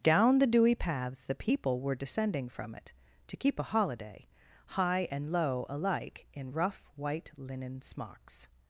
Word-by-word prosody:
Down 225 +12 +7
the 275 - +7
dewy 235 0 +7
paths 130 - -4
the 135 - -2
people 215 - 0
were 135 +1 -1
descending 140 - -1
from 115 -2 -9
it, - - -13 0.3
to - - -5
keep 280 +1 +1
a - - +1
holiday, 120 - -2 0.4
high 185 -1 +1
and 145 +2 -4
low 145 -8 +1
alike 165 +7 -3
in 135 -1 -9
rough, 170 +6 -2
white 145 +3 -4
linen 130 -1 -8
smocks. 65 - -4
145 Hz, 160 wpm, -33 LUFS, 130-195 Hz, 0.4 s, Down